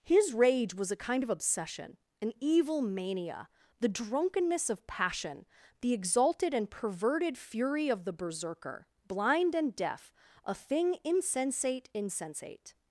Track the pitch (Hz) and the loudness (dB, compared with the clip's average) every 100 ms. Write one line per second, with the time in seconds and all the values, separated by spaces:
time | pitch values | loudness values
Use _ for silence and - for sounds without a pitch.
0 | - 359 403 226 247 254 220 180 190 202 | 6 6 6 4 4 6 0 -2 -4 -4
1 | - 254 240 170 - - 160 - - - | -2 -2 0 0 0 -2 -4 -8 -12 -16
2 | _ _ 214 233 277 330 302 311 233 190 | _ _ -6 -2 4 4 4 0 -2 -2
3 | 185 190 170 - - _ _ _ 233 190 | -4 -4 -4 -8 -12 _ _ _ -2 -2
4 | 220 262 370 381 349 339 - 202 - - | -4 0 0 0 0 0 -2 -4 -6 -2
5 | 180 - 160 139 - - - _ 247 233 | -2 -2 -8 -10 -16 -20 -20 _ -2 0
6 | 180 247 269 339 349 269 208 - 220 180 | 2 4 4 4 0 2 -2 -4 -6 0
7 | 220 311 339 254 - 220 254 302 294 214 | 0 2 0 -4 -8 -2 0 0 0 0
8 | 180 170 175 160 170 165 139 - - _ | -2 -6 -6 -4 -6 -6 -8 -10 -14 _
9 | _ 190 214 311 359 330 302 202 165 117 | _ 0 2 4 4 2 0 -2 -4 -4
10 | - _ - - - 196 - 294 349 359 | -12 _ -20 -12 -8 -8 -2 2 2 0
11 | 311 370 - 254 269 247 262 254 - 208 | 0 0 2 0 0 0 -2 -2 -6 -6
12 | 202 - 160 147 - - - _ _ | -4 -4 -8 -8 -12 -14 -20 _ _